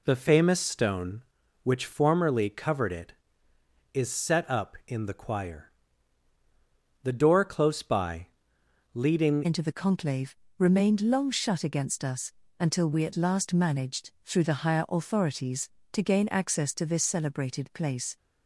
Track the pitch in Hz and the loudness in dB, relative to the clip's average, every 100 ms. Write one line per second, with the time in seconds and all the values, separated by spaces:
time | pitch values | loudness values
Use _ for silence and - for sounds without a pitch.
0 | - 127 - 156 175 180 - - 110 95 | 0 0 4 6 6 2 -2 -2 -2 0
1 | 90 107 _ _ _ _ 127 127 - - | -6 -10 _ _ _ _ -2 -2 -4 0
2 | 147 175 165 120 104 - - 143 107 85 | 2 4 2 2 -2 -2 -4 -2 -2 -4
3 | 82 _ _ _ _ _ _ _ _ 139 | -12 _ _ _ _ _ _ _ _ -6
4 | 123 - - 165 165 123 95 - - 117 | -4 -6 0 -2 0 -4 -4 -14 -10 -8
5 | 104 98 - 104 92 78 - _ _ _ | -6 -8 -6 -6 -6 -12 -20 _ _ _
6 | _ _ _ _ _ _ _ _ _ _ | _ _ _ _ _ _ _ _ _ _
7 | 127 123 151 180 190 - 151 151 - 104 | -6 4 6 6 2 2 2 2 -2 0
8 | 87 85 87 _ _ _ _ _ _ 120 | 0 -6 -14 _ _ _ _ _ _ -2
9 | 139 165 156 147 165 160 156 - 196 185 | 0 2 2 2 0 -2 -4 -2 -2 0
10 | 151 131 131 - - _ 180 190 202 214 | -2 -4 -6 -12 -20 _ 4 6 4 2
11 | 214 262 277 - - 175 151 143 135 - | 2 0 0 -2 -2 -2 -2 -2 -4 -4
12 | 135 131 - - - _ 165 180 165 156 | -4 -6 -10 -14 -20 _ -2 2 0 0
13 | 156 175 175 190 - 175 175 139 131 - | -2 0 0 0 0 2 2 0 -4 -8
14 | - _ - 190 160 139 160 160 - 175 | -12 _ -2 0 2 2 2 2 0 -4
15 | - 214 165 - 127 127 - - _ - | -2 0 0 -2 -6 -6 -8 -14 _ -4
16 | 190 196 208 190 180 - 143 - 160 165 | 2 2 2 -2 -2 -2 -2 -4 -2 -2
17 | - 180 151 143 131 - 139 - 156 127 | -2 -2 -4 -4 -6 -6 -10 -4 -4 -4
18 | - - _ _ | -8 -12 _ _